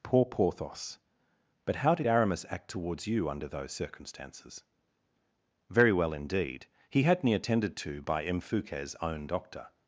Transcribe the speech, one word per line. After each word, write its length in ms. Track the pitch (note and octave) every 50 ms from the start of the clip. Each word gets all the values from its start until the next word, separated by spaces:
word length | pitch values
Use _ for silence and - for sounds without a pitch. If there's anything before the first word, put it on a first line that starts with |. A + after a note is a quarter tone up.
| -
"Poor 220 | - B2+ B2+ B2
Porthos! 720 | B2 - - G2+ F2 - - D#2 C#2+ - - - - - _ _ _ _ _ _ _ _ _ _ _ _ _ _
But 120 | - F#2
how 180 | - C3 D3 E3+
did 120 | E3+ D3+
Aramis 400 | A2+ A2+ A#2 A2+ G2+ F2 D#2+ - -
act 200 | - F2+ _ -
towards 380 | - F#2+ E2+ F2 E2+ D#2 -
you 220 | G#2 A2+ A2+ F2 D2
under 180 | C#2+ D2 D2+
those 260 | C#2+ D2+ C#2+ C#2 C2+ -
circumstances?" 880 | - E2 D2 - - C#2+ - - - C#2 C2+ - - - - - - _ _ _ _ _ _ _ _ _ _ _ _ _ _ _ _ _ _ _ _ _ _
"Very 240 | F#2+ A#2 A#2+ A#2 G2+
well, 200 | F2 E2+ D#2+ D#2
indeed. 540 | D2 D2 C#2+ F#2 F#2+ E2+ C2+ B1+ - - _ _ _ _ _
He 140 | - C3+ C3+
had 200 | E3 F3+ F3+ -
me 100 | B2 G#2+
attended 420 | G2 - - A2+ A2+ G#2+ F#2 D#2+
to 240 | - - - D2 D2
by 220 | C#2+ - D#2 D#2 D2+
M. 160 | F2 F2+ F2+
Fouquet's 560 | - - A#2 G#2+ - - E2 C#2+ C#2+ C#2+ - -
own 260 | E2 E2 D#2+ D2+ D2
doctor. 400 | C#2+ E2 F2+ - - - C#2 A#1+ - _ _ _